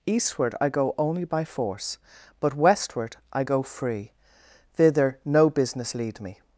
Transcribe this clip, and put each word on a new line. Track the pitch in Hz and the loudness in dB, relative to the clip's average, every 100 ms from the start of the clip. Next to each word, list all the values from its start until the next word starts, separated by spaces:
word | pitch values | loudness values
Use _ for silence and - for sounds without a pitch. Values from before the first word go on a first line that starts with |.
Eastward | - 226 - - 123 - | 0 -2 -2 -2 -2 0
I | 143 | -2
go | 139 135 - | 0 -2 0
only | 151 175 | -2 -2
by | 175 160 | -4 -4
force; | 160 - 110 95 - - _ - - _ | -4 -4 -6 -6 -10 -12 _ -20 -20 _
but | 147 | -2
westward | 143 165 202 - - 113 - _ | 4 4 4 -2 -8 -8 -10 _
I | 135 | -4
go | 135 135 | 0 -2
free. | 131 - 127 110 110 _ _ _ _ - _ | -2 -6 -6 -4 -10 _ _ _ _ -20 _
Thither | - 160 147 135 131 | 4 4 6 2 0
no | 147 151 156 | 0 4 4
business | 147 127 131 117 | 4 -2 -4 -8
lead | 120 113 - | -6 -8 -8
me. | 98 90 _ | -14 -16 _